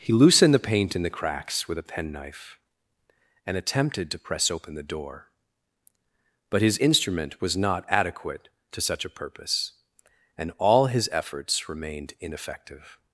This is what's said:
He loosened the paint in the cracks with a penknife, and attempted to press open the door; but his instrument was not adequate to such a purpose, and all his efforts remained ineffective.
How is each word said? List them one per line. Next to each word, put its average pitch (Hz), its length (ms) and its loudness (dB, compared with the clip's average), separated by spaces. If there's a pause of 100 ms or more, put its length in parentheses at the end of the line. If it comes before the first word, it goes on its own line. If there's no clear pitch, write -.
He 113 100 2
loosened 156 380 8
the 139 60 6
paint 101 380 0
in 90 80 -2
the 85 80 -2
cracks - 560 -6
with 85 100 -6
a 82 60 -8
penknife, 73 720 -10 (880)
and 95 100 -4
attempted 104 540 -2
to - 80 -8
press - 320 -4
open 82 240 -8
the 76 80 -10
door; 73 480 -10 (1200)
but 104 140 2
his 107 160 2
instrument 92 640 0
was 87 160 -2
not 95 320 0
adequate 90 580 -2 (240)
to - 80 -10
such - 240 -2
a 92 60 -8
purpose, - 640 -8 (640)
and 82 200 -6
all 120 280 6
his 123 260 0
efforts - 560 -4
remained 76 540 -8
ineffective. 73 760 -14 (160)